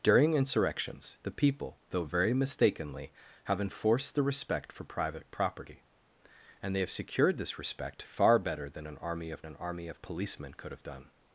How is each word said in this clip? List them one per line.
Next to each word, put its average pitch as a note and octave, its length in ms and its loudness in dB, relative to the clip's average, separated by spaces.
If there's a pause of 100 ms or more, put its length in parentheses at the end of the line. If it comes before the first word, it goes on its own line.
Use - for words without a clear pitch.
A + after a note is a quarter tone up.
During C3 300 6
insurrections, - 880 0
the G2+ 100 -4
people, C#3 460 0 (140)
though F2 140 0
very F2 280 2
mistakenly, D2 760 0 (320)
have G2 180 0
enforced A2 540 0
the C#3+ 80 4
respect C3+ 480 -2
for - 120 -14
private D#2 460 -6
property; - 540 -4 (760)
and G2 160 -2
they F#2+ 40 2
have F#2 100 0
secured - 480 2
this F2+ 220 -6
respect - 420 -6
far A2 380 4
better D#2 280 -4
than D2+ 200 -10
an D2+ 100 -10
army E2 320 -4
of D#2+ 160 -10
an D#2 100 -12
army F2 300 -6
of E2 160 -12
policemen D#2+ 540 -6
could - 160 -12
have C#2 120 -14
done. C#2 300 -12 (220)